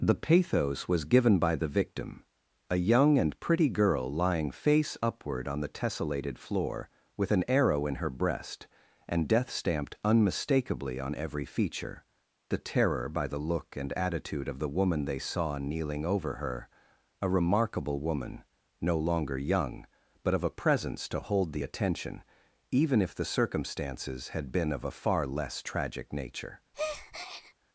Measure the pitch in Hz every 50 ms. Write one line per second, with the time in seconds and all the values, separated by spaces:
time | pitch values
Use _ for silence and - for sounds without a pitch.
0 | - 90 107 - - - 160 185 175 - - 85 73 69 69 - - - 90 82
1 | 73 76 117 127 120 120 104 87 87 85 82 69 80 76 71 101 90 - _ 67
2 | 58 52 50 50 - _ _ _ _ _ _ _ _ _ 90 90 87 98 117 123
3 | 143 151 151 131 87 78 - _ - - 165 156 160 131 95 104 107 98 78 65
4 | 64 65 71 80 90 92 90 82 78 71 - - - 151 147 156 147 - - -
5 | - 117 - _ - 73 67 64 64 71 71 73 76 73 - - - - - -
6 | 90 76 73 69 65 71 64 - - - 101 98 82 64 55 55 55 _ _ _
7 | _ _ _ - 101 - 107 92 87 - 127 139 135 98 78 73 73 73 69 65
8 | 82 76 65 62 90 90 65 - - - - _ - _ _ _ _ _ _ _
9 | _ - 85 85 80 - 110 117 127 - - - - 95 82 76 73 - - _
10 | - 107 113 113 107 95 82 - - - 135 135 123 - 80 62 69 67 64 65
11 | 65 67 76 - 78 78 71 73 - - - - 107 80 - - - 53 50 -
12 | _ _ _ _ _ _ _ _ _ _ - - _ - - 131 117 92 76 64
13 | 60 69 80 85 73 67 69 73 76 80 85 78 - _ - 69 69 69 - -
14 | 92 92 82 78 - - 80 71 67 71 67 67 76 73 71 87 98 92 85 76
15 | 71 69 69 67 - - - 90 82 78 73 69 69 71 78 80 78 76 73 73
16 | 76 85 98 98 - 73 60 62 73 67 62 60 - _ _ _ _ _ _ _
17 | _ _ _ _ 101 92 92 90 85 85 95 110 117 107 - 92 69 69 71 71
18 | 73 82 80 69 60 53 52 55 - _ _ _ _ _ _ _ - 87 85 80
19 | 78 85 85 82 76 67 69 67 69 78 92 92 73 62 57 57 58 _ _ _
20 | _ _ _ _ _ 95 90 87 82 80 - - - 160 147 127 78 69 52 -
21 | - - - 76 - - 104 98 92 80 73 73 69 67 - - 107 95 85 -
22 | - 64 50 50 - _ _ _ _ _ _ _ _ _ - 127 160 143 135 110
23 | 95 - - - - - - - 120 - - 82 69 - - - 76 69 65 -
24 | - 65 65 62 - - - 82 73 65 64 90 82 78 73 64 62 69 - -
25 | - 113 95 85 73 67 67 73 73 64 - - - - - 87 71 64 - 67
26 | 62 _ - 73 65 58 - - - - - - _ _ _ - 605 622 587 -
27 | - - - - - - - - - - _ _ _ _